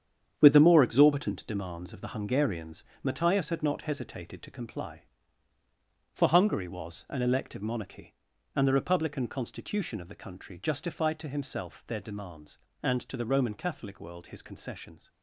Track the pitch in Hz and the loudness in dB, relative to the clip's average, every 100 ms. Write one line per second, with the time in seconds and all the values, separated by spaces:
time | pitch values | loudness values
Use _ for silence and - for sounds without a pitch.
0 | _ _ _ _ 147 143 165 165 123 120 | _ _ _ _ 10 10 8 8 6 8
1 | 147 139 - 95 - 101 95 87 87 92 | 6 6 -4 -4 -4 -4 -4 -6 -8 -10
2 | 107 110 104 127 139 85 80 80 - - | -8 -6 -2 0 0 -2 -8 -14 -18 -6
3 | 139 127 170 196 - 165 151 - - 139 | -6 0 2 2 -2 -2 -2 -2 -4 -6
4 | 117 - 87 90 - - 117 - 92 80 | -6 -10 -10 -12 -12 -10 -8 -8 -10 -12
5 | _ _ _ _ _ _ _ _ _ _ | _ _ _ _ _ _ _ _ _ _
6 | _ - 151 170 208 113 90 90 85 - | _ 0 4 4 4 0 -4 -6 -8 -10
7 | - 127 123 127 - 135 107 117 98 - | -8 -2 0 0 -2 -6 -4 -4 -6 -12
8 | - _ _ _ _ - 135 135 135 180 | -18 _ _ _ _ 0 2 2 2 0
9 | 156 - 120 - 120 - - 208 - 104 | 0 -4 -4 -4 -6 -8 -4 -4 -4 -8
10 | 87 - 104 92 - 90 - 143 165 - | -10 -12 -12 -12 -14 -6 -4 -4 -6 -2
11 | 156 156 147 147 139 113 90 - - 110 | -2 -2 -6 -6 -4 -6 -6 -12 -8 -6
12 | 110 104 95 80 76 - _ _ 143 127 | -6 -8 -8 -12 -16 -20 _ _ -2 -2
13 | - 120 113 135 120 101 180 165 101 - | -4 -6 0 2 2 -2 -6 -6 -12 -10
14 | 87 87 - 101 - 95 - 107 - 80 | -12 -12 -12 -14 -12 -10 -10 -10 -14 -18
15 | - _ | -20 _